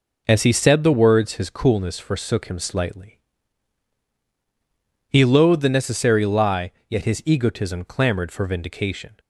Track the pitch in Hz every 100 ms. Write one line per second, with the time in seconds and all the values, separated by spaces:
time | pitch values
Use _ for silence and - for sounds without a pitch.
0 | _ _ - 110 123 113 - 151 156 131
1 | 113 110 107 - 90 - 135 107 90 -
2 | - 98 - 113 - 90 - 95 87 95
3 | 101 _ _ _ _ _ _ _ _ _
4 | _ _ _ _ _ _ _ _ _ _
5 | _ 139 127 139 165 170 139 131 - 113
6 | 123 110 104 104 104 92 90 _ _ 107
7 | - 104 - 151 117 - 95 90 90 -
8 | 131 95 87 - 95 90 87 - 101 90
9 | - _